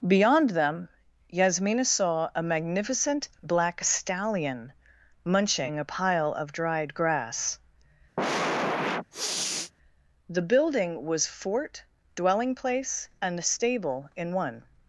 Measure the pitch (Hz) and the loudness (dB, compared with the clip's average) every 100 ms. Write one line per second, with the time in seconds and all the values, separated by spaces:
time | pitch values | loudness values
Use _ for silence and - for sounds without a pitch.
0 | 185 190 208 302 285 165 147 165 175 _ | 4 6 8 6 6 4 2 0 -10 _
1 | _ _ _ 170 185 185 196 233 262 - | _ _ _ 2 4 4 0 2 0 2
2 | 180 160 160 165 170 160 165 185 208 254 | 2 2 0 -2 0 0 0 -2 -2 -2
3 | 294 285 - _ 156 170 170 - - - | 0 -2 -4 _ 0 2 2 0 -2 -2
4 | - 185 214 202 143 127 120 - _ _ | -2 -4 -2 -2 -2 -4 -12 -20 _ _
5 | _ _ 170 190 202 - 135 151 151 - | _ _ 2 2 2 0 -2 -4 -4 0
6 | 185 175 151 - 147 147 165 160 147 - | 2 4 2 -2 -6 -4 -2 -2 -4 0
7 | 165 151 117 - - - _ _ _ _ | 2 2 -2 -4 -6 -6 _ _ _ _
8 | - - - - - - - - - - | -10 -4 -2 -2 -2 -2 -2 -2 -2 -4
9 | - - - - - - - _ _ _ | -8 -8 -4 -4 -4 -4 -8 _ _ _
10 | _ _ - 175 175 254 320 269 175 165 | _ _ -6 -4 4 4 4 2 -2 -4
11 | 151 160 - - 190 220 311 - - _ | -2 -2 -2 -4 -4 -4 -4 -12 -20 _
12 | _ - 180 202 254 262 262 254 269 - | _ 0 2 2 0 -2 -2 -2 -4 -8
13 | - _ 185 175 - - 233 233 165 131 | -10 _ -4 -2 -2 0 0 0 -2 -4
14 | 143 - 170 185 151 117 - _ | -8 -8 -4 -2 -2 -6 -18 _